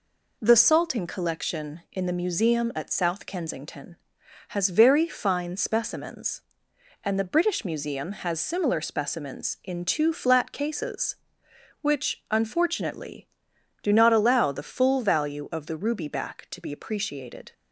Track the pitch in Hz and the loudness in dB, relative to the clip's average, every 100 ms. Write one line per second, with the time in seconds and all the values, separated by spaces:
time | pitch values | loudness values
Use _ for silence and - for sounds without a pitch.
0 | _ _ _ _ 220 233 - 311 339 226 | _ _ _ _ 4 6 6 4 2 -2
1 | 175 - 170 160 - 160 151 165 _ 190 | -4 -2 -2 -2 -4 -4 -6 -8 _ -4
2 | 180 180 180 170 226 233 233 226 - - | -2 0 -2 2 2 4 0 -4 -6 -2
3 | 175 190 - 185 165 139 143 147 - 165 | -2 -2 -6 -6 -6 -8 -10 -12 -14 -18
4 | _ _ _ - - 208 196 175 240 294 | _ _ _ -20 -6 -2 2 8 8 8
5 | 330 - 202 180 175 180 - 226 220 147 | 2 0 0 0 -2 -4 -2 -2 -2 -8
6 | 131 - - - _ _ _ _ _ _ | -8 -8 -10 -10 _ _ _ _ _ _
7 | 202 196 185 - 214 - 180 156 143 135 | -2 -2 2 2 2 0 -4 -4 -4 -4
8 | 160 202 175 165 - 359 320 165 - 165 | -6 -4 -4 -4 -4 -2 0 0 -2 -4
9 | 143 165 143 - - - - 175 175 - | -4 -6 -6 -8 -8 -8 -6 -4 -2 0
10 | 311 311 247 254 - - 294 - - - | 0 0 2 2 2 -6 -6 -4 -8 -6
11 | - - _ _ _ - - _ 285 294 | -8 -8 _ _ _ -20 -20 _ 0 0
12 | - - _ 220 220 339 339 - 170 - | -2 -8 _ -2 0 0 0 0 -4 -6
13 | - - _ _ _ _ _ _ 208 208 | -10 -12 _ _ _ _ _ _ 2 6
14 | 226 226 214 254 151 143 - - 262 269 | 8 6 4 4 2 -2 -10 2 2 4
15 | 208 160 147 143 147 160 147 160 214 214 | 2 2 0 -4 -6 -6 -4 -2 -2 -2
16 | 151 135 - - - - 160 143 - 208 | -2 -4 -6 -10 -14 -10 -8 -8 -6 -4
17 | - 143 131 - - _ _ | -4 -8 -10 -12 -14 _ _